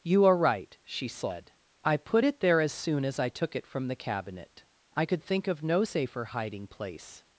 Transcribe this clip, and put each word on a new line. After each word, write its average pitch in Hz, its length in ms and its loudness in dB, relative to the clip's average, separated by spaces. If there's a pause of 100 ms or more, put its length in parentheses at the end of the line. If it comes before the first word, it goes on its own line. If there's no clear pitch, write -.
"You 196 220 6
are 185 120 8
right," 123 460 0
she - 240 -8
said. 90 440 -8 (320)
"I 151 140 2
put 226 280 2
it 285 180 0
there 170 180 4
as 151 120 2
soon 143 340 -2
as 135 120 -4
I 127 120 0
took - 260 -6
it 123 100 -6
from 131 220 -6
the 127 80 -4
cabinet. 95 680 -8 (320)
I 160 100 0
could 165 200 -2
think 190 240 -2
of 156 140 -4
no 165 220 2
safer 135 440 -4
hiding 107 420 -6
place. - 580 -12 (140)